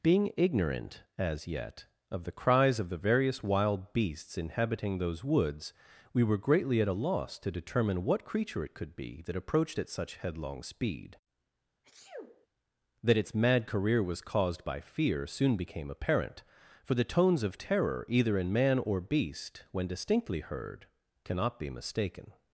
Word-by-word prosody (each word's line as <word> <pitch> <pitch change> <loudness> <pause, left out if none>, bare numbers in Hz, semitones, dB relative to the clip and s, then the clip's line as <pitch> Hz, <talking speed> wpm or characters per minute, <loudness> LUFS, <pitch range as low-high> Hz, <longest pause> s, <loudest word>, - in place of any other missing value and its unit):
Being 190 +5 +5
ignorant, 90 - 0 0.2
as 80 0 -2
yet, - - -7 0.2
of 95 - -6
the 90 - -7
cries 130 +2 +5
of 95 -5 -3
the 90 - -4
various 125 +7 +3
wild 100 0 +1
beasts 90 -7 -2
inhabiting 100 +3 -2
those 85 +1 -3
woods, 130 - 0 0.4
we 120 - +4
were 110 -2 +3
greatly 135 - +3
at 105 - +2
a 95 - +1
loss - - -2
to - - -5
determine 90 +2 -1
what 200 - +1
creature 215 0 -3
it - - -16
could - - -10
be - - -10
that 85 - -5
approached 155 - 0
at - - -3
such - - -6
headlong 75 -7 -7
speed. - - -6 1.9
That 115 -1 +6
its 105 - -3
mad 120 +1 +5
career 105 +3 +2
was 90 -1 -4
caused 90 -5 -1
by - - -5
fear 70 0 -1
soon 135 - +2
became 85 -6 -6
apparent, - - -1 0.4
for 130 - 0
the 120 -1 +3
tones 175 -4 +4
of 100 -1 -3
terror 200 -2 0
either 115 -4 +3
in 90 0 -1
man 130 +4 +4
or 105 -6 0
beast, 145 - -3
when 90 -1 -2
distinctly 90 - -1
heard, 75 - -9 0.4
cannot 115 +7 -2
be 75 - -6
mistaken. - - -5
105 Hz, 160 wpm, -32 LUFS, 90-125 Hz, 1.9 s, That